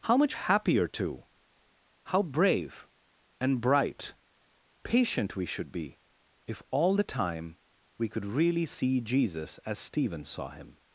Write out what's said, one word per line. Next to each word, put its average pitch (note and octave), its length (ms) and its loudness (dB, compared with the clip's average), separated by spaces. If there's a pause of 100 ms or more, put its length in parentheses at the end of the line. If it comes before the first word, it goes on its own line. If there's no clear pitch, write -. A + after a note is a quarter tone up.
How A#3+ 160 4
much C#4+ 160 4
happier C#3 560 2
too! E2 400 -4 (800)
How G3+ 180 2
brave, C#3 640 0 (540)
and C3 200 2
bright, B2 520 2 (720)
patient A3+ 520 0
we F#2 100 -2
should D#2+ 260 -6
be, D#2 280 -8 (460)
if - 240 -8
all E3+ 260 2
the G3+ 80 0
time E2 540 -4 (400)
we A2+ 120 0
could G2+ 160 -4
really E3 400 0
see C3 340 0
Jesus G#2+ 680 -2
as G#2+ 140 -4
Stephen F2+ 440 -4
saw - 260 -6
Him! - 280 -16 (160)